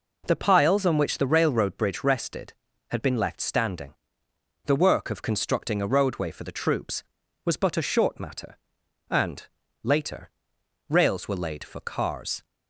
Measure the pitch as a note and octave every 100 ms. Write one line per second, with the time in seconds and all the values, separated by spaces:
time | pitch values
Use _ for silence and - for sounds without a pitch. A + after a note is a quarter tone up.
0 | _ _ - E3 - F#3 D3 G3 F3+ D#3
1 | D3 - C3 D#3+ D#3+ A#2 G2+ - G#2 F#2
2 | C3+ C3 - - - _ _ _ _ A2+
3 | C3+ B2 F#2 - - C3 A2+ E2+ C#2 -
4 | _ _ _ _ _ _ - C#3 F#3 B2
5 | - G#2 - G#2+ - B2+ - G#2 G2+ C#3
6 | C3+ - F2+ - F2 - - A#2+ - -
7 | _ _ _ _ - D3+ F#3 - - -
8 | - - G2+ - - - _ _ _ _
9 | _ D#3+ F#2+ D2 - _ _ _ A2 D3+
10 | - - - _ _ _ _ _ _ D#3+
11 | C#3+ F#2+ - F#2+ E2+ D2+ - - - -
12 | G2+ C2+ A#1+ - _ _